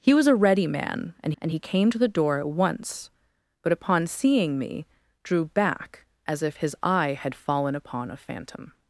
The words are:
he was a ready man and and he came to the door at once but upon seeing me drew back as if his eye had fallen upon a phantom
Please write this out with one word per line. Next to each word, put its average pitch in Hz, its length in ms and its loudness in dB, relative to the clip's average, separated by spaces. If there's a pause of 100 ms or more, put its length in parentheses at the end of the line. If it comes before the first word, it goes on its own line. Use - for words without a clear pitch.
he 269 120 6
was 294 100 4
a 277 100 6
ready 196 300 4
man 147 560 -6
and 160 180 -4
and 165 120 -4
he 160 100 -4
came 196 320 2
to 233 60 -6
the 240 100 2
door 151 320 0
at 147 80 -6
once - 640 -4 (520)
but 165 100 0
upon 170 360 0
seeing 196 500 2
me 135 260 -6 (380)
drew 170 240 0
back - 600 -2 (200)
as 151 160 -4
if 151 160 -4
his 151 260 -4
eye 170 300 0
had 139 220 -6
fallen 143 420 -2
upon 127 340 -8
a - 60 -12
phantom - 560 -14 (180)